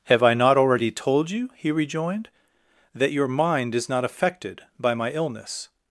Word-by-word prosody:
"Have 125 -1 +5
I 120 -1 +8
not 130 +3 +5
already 125 -4 +3
told 145 +7 0
you," 240 +6 -4
he 155 - -3
rejoined, 160 +7 -3 0.6
"that 135 +3 +1
your 140 -1 0
mind 130 -3 0
is 120 +2 -2
not 125 -1 0
affected 180 +7 -4 0.2
by 125 -2 +1
my 115 +1 -3
illness? 155 -8 -6
135 Hz, 175 wpm, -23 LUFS, 120-160 Hz, 0.6 s, I